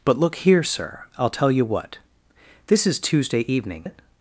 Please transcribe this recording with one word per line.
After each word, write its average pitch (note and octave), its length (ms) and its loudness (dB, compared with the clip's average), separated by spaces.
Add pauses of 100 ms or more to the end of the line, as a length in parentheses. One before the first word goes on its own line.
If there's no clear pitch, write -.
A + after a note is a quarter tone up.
But C3+ 140 2
look D#3+ 180 0
here, F3+ 280 4
sir, - 380 -8 (160)
I'll A#2 120 0
tell C3+ 220 0
you C3 120 2
what! A2 360 -6 (680)
This G#3 200 2
is D#3+ 120 0
Tuesday B2 480 -2
evening, G2+ 400 -6
it? - 180 -14 (200)